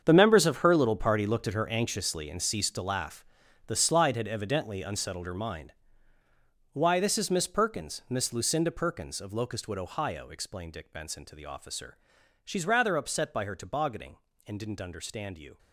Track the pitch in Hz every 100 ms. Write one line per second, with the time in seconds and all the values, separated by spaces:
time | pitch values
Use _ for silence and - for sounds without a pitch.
0 | - 165 214 214 160 127 175 170 120 107
1 | 117 107 104 113 - 104 110 113 117 104
2 | - 82 76 85 - 107 - - 92 95
3 | 76 - - _ _ _ - 113 - 165
4 | 156 117 104 110 101 147 110 98 85 101
5 | - 90 87 92 113 82 67 _ _ _
6 | _ _ _ _ _ _ _ 139 165 180
7 | 196 220 185 180 - - 220 107 76 -
8 | - 123 - 117 - 160 170 165 170 -
9 | 71 - 95 107 123 117 - 95 90 -
10 | 143 80 64 78 - 98 85 80 - 78
11 | 78 - 71 73 71 69 - - - -
12 | _ _ _ _ - 202 165 233 233 160
13 | 123 - 156 113 101 92 92 139 151 107
14 | 64 - _ _ - 104 107 101 92 82
15 | - 110 101 82 69 - _